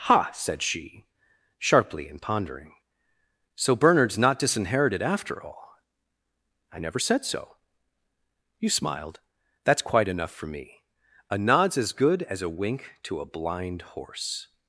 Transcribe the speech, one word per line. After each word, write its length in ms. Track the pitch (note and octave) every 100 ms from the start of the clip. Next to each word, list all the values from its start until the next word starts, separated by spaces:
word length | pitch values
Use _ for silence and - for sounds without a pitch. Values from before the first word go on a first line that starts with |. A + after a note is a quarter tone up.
"Ha!" 260 | - - -
said 300 | - - D2+
she, 420 | - - D2+ - _ _ _ _ _ _
sharply 480 | - C#3 - D#2 C#2+
and 120 | D2
pondering. 540 | - G#2+ E2+ C2 D#2 - _ _ _ _ _ _ _
"So 200 | - -
Bernard's 420 | A#2+ D3+ E3+ A#2+ F#2+
not 220 | B2+ C3+
disinherited 640 | C3+ A2+ F#2+ C3 C#3+ F#2
after 400 | A#2 G3 - -
all." 340 | D#2 - - _ _ _ _ _ _ _ _ _ _
"I 100 | F2
never 200 | E2 B2+
said 260 | - B3+ -
so." 320 | - - _ _ _ _ _ _ _ _ _ _ _
"You 100 | A3
smiled. 500 | - D3+ C#2+ D2+ - _ _ _ _
That's 180 | - -
quite 260 | - A2+ G2
enough 240 | F2+ E2
for 140 | - D#2+
me. 380 | D2 C2+ _ _ _ _ _ _
'A 80 | G2+
nod's 380 | G#2 C#3+ F#3+ C#3
as 140 | A2
good 300 | - C#3 F3+
as 180 | F3+ F#2+
a 80 | F2+
wink 440 | E2 G#2 B2+ - _
to 160 | - D#2+
a 60 | D2
blind 560 | E2 E2 F2+ F#2 F2
horse.' 680 | - - C2 - - - - _